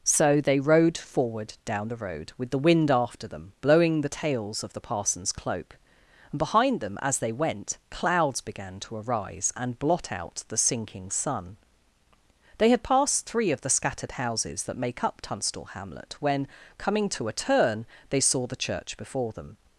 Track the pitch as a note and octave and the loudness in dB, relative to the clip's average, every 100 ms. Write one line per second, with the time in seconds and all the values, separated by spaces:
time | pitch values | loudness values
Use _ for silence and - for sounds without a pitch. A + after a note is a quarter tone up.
0 | - - D3+ D3 C#3+ C#3 C#3 D#3+ E3 E3 | 2 4 6 6 4 4 6 8 6 2
1 | - - A#2+ A2 A2 - - G#2 A2 A#2 | -4 0 0 -2 -10 -10 -4 -4 -4 -6
2 | G2+ D#2 D#2+ - B2 C#3 D#3 E3 D3+ B2+ | -6 -8 -10 -8 -4 2 6 6 6 4
3 | A#2+ - G#2+ D2+ F2+ _ C3+ D#3+ E3+ D#3 | 2 -6 -14 -12 -16 _ 6 6 6 2
4 | C#3 - D#3 B2+ G#2 A2 A2 - - G#2 | -2 -4 -2 -2 -2 -6 -8 -12 -6 -2
5 | G2+ F2+ F#2 - C3+ F#2 - - _ _ | -2 -2 -4 -6 -4 -6 -8 -20 _ _
6 | _ _ - D3 D#3 G#3+ C4+ G#3 G2 G2+ | _ _ -10 -4 2 4 4 0 -4 -4
7 | C#3 - A#2 A#2 D#3 G#2 - - _ - | -2 -2 -2 -2 -2 -4 -8 -12 _ -2
8 | F3+ F3 D3+ B2 - G#2+ F#2+ F#2+ - A2 | 2 4 2 0 -10 -12 -12 -12 -10 -8
9 | A2 A#2 F#2+ F2 - - B2 A#2 C#3+ F3 | -2 -2 -2 -6 -6 -4 -6 -2 0 0
10 | - F#2 E2+ - - A2 - B2 G#2+ G2+ | 0 -8 -8 -12 -6 0 0 0 -6 -12
11 | F#2 - D#3 A#2 F2 G#2+ _ _ _ _ | -6 -4 -2 -4 -8 -18 _ _ _ _
12 | _ _ _ _ _ - A3+ A#3+ - C4 | _ _ _ _ _ 2 4 4 4 4
13 | C#4+ - - A3+ G#3 C3 C3 - C#3+ - | 4 0 -2 0 0 0 0 0 0 -4
14 | - - A#2+ A2+ - F2 - G#2+ B2 - | -10 -4 -4 -2 -4 -6 -8 -4 -6 -2
15 | A3 - - G#2 - F#2 - - F#2+ C2 | -4 -4 -10 -6 -6 -8 -12 -12 -12 -14
16 | - - C#3+ C#3 C#3 - - - - G#3 | -16 -4 0 0 -2 -10 -20 -6 -2 0
17 | G3+ - A2 - - C4+ C#3+ G#2+ A#2 - | -2 -2 -6 -4 0 4 4 0 -8 -18
18 | _ C#3 - C3+ B2 - - F#2 - - | _ 0 2 0 -4 -6 -6 -6 -8 -14
19 | G#2+ C3+ A#2 - D2 - _ | -8 -6 -6 -8 -16 -18 _